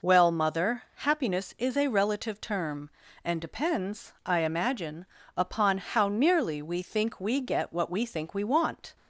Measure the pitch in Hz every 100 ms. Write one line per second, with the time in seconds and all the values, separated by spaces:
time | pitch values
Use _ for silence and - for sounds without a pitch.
0 | 175 185 175 165 156 160 190 240 - -
1 | 285 302 226 180 - - 254 247 285 208
2 | 208 208 233 202 - 202 160 147 147 _
3 | - - - 170 156 - 320 269 185 208
4 | - _ - 175 160 165 208 247 160 156
5 | 185 - - - 180 - 202 190 - 233
6 | 202 208 302 359 202 147 151 175 180 214
7 | 220 - 196 269 254 147 - 170 170 185
8 | 233 160 160 196 208 285 302 110 - -